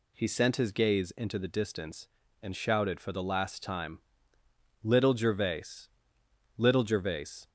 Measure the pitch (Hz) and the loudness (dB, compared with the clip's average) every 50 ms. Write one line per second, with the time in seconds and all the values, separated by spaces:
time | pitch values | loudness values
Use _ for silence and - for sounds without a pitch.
0 | _ _ _ - 113 107 - - 120 123 123 - 127 104 95 - 113 107 101 98 | _ _ _ -2 -2 -2 2 2 2 2 4 2 -2 0 2 2 2 4 4 2
1 | 92 87 - - 117 101 - 101 92 87 - 107 104 - - - 80 80 - - | 0 -2 -6 -6 -6 -4 -4 -6 -6 -4 -2 -4 -4 -4 -6 -10 -10 -10 -12 -14
2 | - _ _ _ _ _ _ _ - 98 92 - - 120 110 107 104 98 87 - | -18 _ _ _ _ _ _ _ -10 -10 -8 -6 0 0 2 2 2 0 -2 -4
3 | - 101 87 98 92 92 95 95 95 95 - - - - 95 90 82 78 82 80 | -6 -6 -6 -4 -2 -2 0 -2 -2 -4 -6 -10 -8 -6 -4 -4 -6 -6 -10 -14
4 | _ _ _ _ _ _ _ _ _ _ _ _ _ _ _ _ - 110 120 123 | _ _ _ _ _ _ _ _ _ _ _ _ _ _ _ _ 0 4 4 6
5 | - 135 131 110 113 117 104 95 104 92 82 78 - - - - - _ _ _ | 6 6 4 4 2 0 2 2 0 -2 -2 -4 -8 -12 -18 -18 -20 _ _ _
6 | _ _ _ _ _ _ _ _ _ _ _ - 113 123 127 131 117 107 110 101 | _ _ _ _ _ _ _ _ _ _ _ 4 4 6 6 6 4 2 0 0
7 | 90 98 85 73 76 - - - - _ | 0 -2 -4 -4 -6 -10 -14 -18 -20 _